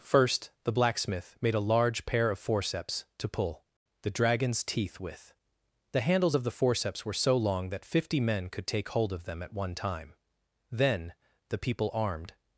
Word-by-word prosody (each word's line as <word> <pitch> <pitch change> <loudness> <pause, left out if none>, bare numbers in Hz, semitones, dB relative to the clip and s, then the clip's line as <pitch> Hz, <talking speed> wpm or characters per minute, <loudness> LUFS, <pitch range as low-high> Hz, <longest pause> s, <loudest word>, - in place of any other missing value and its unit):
First 130 -3 +4 0.2
the 120 - +2
blacksmith 110 -6 +1
made 115 -2 +3
a 110 - +2
large 115 +1 +3
pair 115 -1 +3
of 100 - -5
forceps, 105 -3 -1
to - - -3
pull - - -4 0.4
the - - -2
Dragon's 115 +3 +2
teeth 105 -6 -3
with. - - -11 0.6
The - - +2
handles 180 -3 +4
of 135 -4 +2
the 120 - -1
forceps 115 -6 +1
were 105 - -4
so 130 +3 +4
long 95 -5 0
that 100 - -7
fifty 165 -3 +1
men 105 -6 0
could 95 - -9
take 105 -3 -2
hold 110 -4 +1
of 85 -2 -7
them 85 +1 -7
at 90 - -11
one 100 -4 -4
time. 90 -3 -5 0.6
Then 115 -10 +1 0.3
the - - -3
people 110 -3 -1
armed 100 -7 -3
110 Hz, 180 wpm, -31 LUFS, 95-120 Hz, 0.6 s, First